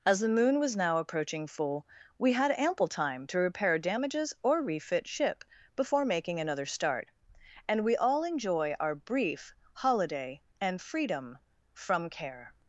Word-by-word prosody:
As 195 0 +6
the 225 +1 +2
moon 240 +5 +5
was 285 -6 +1
now 170 -4 +2
approaching 155 -1 -3
full, 145 -1 -4 0.3
we 255 +2 +4
had 275 +3 +4
ample 315 - +2
time 140 -5 -3
to 180 - -3
repair 180 -1 +3
damages 275 - -1
or 300 +7 +4
refit 265 - -2
ship - - -1 0.3
before 280 +1 +2
making 170 -4 -1
another 145 -3 -2
start, - - -1 0.6
and 215 0 +2
we 230 - +4
all 275 +6 +3
enjoy 185 - -1
our 155 -1 0
brief 225 - -2 0.2
holiday 155 - 0 0.2
and 185 -1 -1
freedom 140 - -4 0.4
from 170 -1 -1
care. 135 -7 -10
180 Hz, 150 wpm, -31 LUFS, -, 0.6 s, As